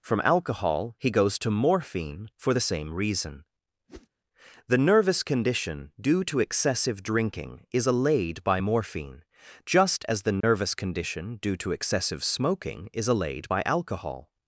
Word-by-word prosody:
From - - -1
alcohol 115 +2 0
he 130 - -1
goes 100 -1 +3
to 110 - -1
morphine 105 - -1
for 130 - 0
the 125 -2 +3
same 80 -3 -3
reason. 90 -7 -2 1.2
The 125 +1 +3
nervous 190 +4 +5
condition 110 - -2
due 165 +7 +1
to - - -1
excessive 125 -7 +1
drinking 110 - -4
is 125 0 +2
allayed 125 - +1
by 95 -1 +1
morphine, 95 - -3 0.4
just 185 +1 +4
as 110 -3 0
the 110 - 0
nervous 100 -1 +2
condition 95 +3 -6
due 100 -2 -2
to - - -4
excessive - - -1
smoking 100 - 0
is 115 +1 -3
allayed 110 -7 -2
by - - -1
alcohol. - - -4
110 Hz, 140 wpm, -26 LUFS, 95-125 Hz, 1.2 s, nervous